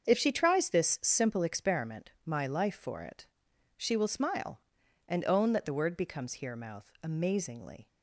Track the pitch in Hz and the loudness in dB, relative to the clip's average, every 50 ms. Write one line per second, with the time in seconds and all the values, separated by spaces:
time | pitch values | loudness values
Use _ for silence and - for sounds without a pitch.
0 | _ - 233 - - 240 240 - - 330 370 381 - - - 170 160 - - - | _ 4 4 6 6 2 2 4 4 4 4 4 2 4 2 4 4 4 0 0
1 | - - - - 226 220 - 190 170 165 - - _ 196 180 147 117 113 110 104 | 0 0 2 4 2 2 2 2 0 0 -2 0 _ 0 0 0 -2 -6 -8 -12
2 | - - _ _ _ 160 160 147 139 131 139 160 202 208 - - - 131 110 82 | -14 -18 _ _ _ -4 -2 -2 -2 -2 0 0 0 0 -2 -4 -8 -8 -8 -8
3 | 82 71 - - - _ _ _ _ _ _ _ _ _ _ _ - - 233 220 | -10 -12 -12 -16 -20 _ _ _ _ _ _ _ _ _ _ _ -4 -2 0 0
4 | 214 208 - - - - 269 - - - 147 - _ _ _ _ _ _ _ _ | 0 0 0 -2 -2 -2 -2 -4 -6 -8 -12 -14 _ _ _ _ _ _ _ _
5 | _ - 175 175 - - 185 196 220 233 226 196 - - 139 143 156 170 175 - | _ -4 -4 -2 2 2 4 4 4 4 2 0 0 -2 -2 0 0 -2 -2 -2
6 | 185 - - 151 123 120 - - 139 127 120 117 117 113 107 101 - _ _ _ | -6 -4 -4 -8 -8 -8 -8 -8 -8 -8 -8 -8 -10 -10 -12 -14 -16 _ _ _
7 | - 160 160 156 170 185 196 202 170 - 117 117 98 69 71 - - _ _ _ | -6 -4 -2 -2 0 0 0 -2 -2 -4 -10 -12 -14 -14 -16 -16 -20 _ _ _